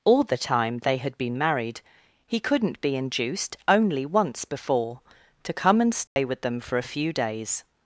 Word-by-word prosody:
All 250 +6 +7
the 130 - -1
time 120 -1 0
they 130 +3 +1
had 135 0 -6
been 125 -2 -3
married 130 -7 0 0.4
he 230 - -1
couldn't 225 -5 0
be 145 -2 0
induced 130 - -2
only 190 -8 +5
once 210 +7 +1
before 125 -3 -2 0.4
to - - -5
come 195 +6 +5
and 235 0 +3
stay 135 -10 -1
with 130 -1 -4
them 120 -1 -3
for 125 +1 -3
a 125 - 0
few 145 +5 -3
days. 110 -6 -2
135 Hz, 185 wpm, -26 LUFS, 120-185 Hz, 0.4 s, All